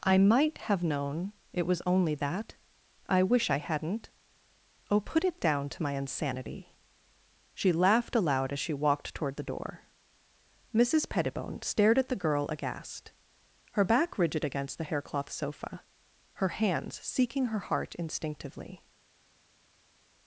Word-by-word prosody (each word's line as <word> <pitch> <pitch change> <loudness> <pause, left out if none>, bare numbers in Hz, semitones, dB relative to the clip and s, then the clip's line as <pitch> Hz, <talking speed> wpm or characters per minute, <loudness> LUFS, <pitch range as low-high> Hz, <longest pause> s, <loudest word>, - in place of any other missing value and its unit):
I 190 0 +6
might 240 +11 +6
have 195 -4 +2
known 155 +4 -2 0.2
it 175 -2 -1
was 180 -1 +1
only 180 -4 +3
that. 155 +9 -4 0.5
I 185 -1 +4
wish 230 +5 +3
I 140 - +3
hadn't 160 +8 -3 0.8
Oh, 205 - +5
put 320 - 0
it 365 -3 0
down 145 -4 +1
to 160 - -6
my 145 - 0
insanity!" 135 -1 -4 0.8
She 190 - +3
laughed 200 +9 +4
aloud 140 - +2
as 140 - -3
she 160 - -1
walked 145 0 0
toward 140 -3 -3
the - - -6
door. - - -8 0.9
Missus 240 +7 +4
Pettibone - - -3
stared 220 +4 +4
at 260 - 0
the 255 - 0
girl 150 -7 0
aghast, 155 -1 -6 0.6
her 200 -2 +4
back 255 - +3
rigid 165 -4 +1
against 140 0 -3
the - - -2
haircloth 145 -2 -3
sofa, 145 0 -6 0.5
her 190 - 0
hands 205 -2 -1
seeking 255 +1 +1
her 215 -4 -4
heart - - -2
instinctively. 155 -3 -7
175 Hz, 140 wpm, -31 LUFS, 145-215 Hz, 0.9 s, I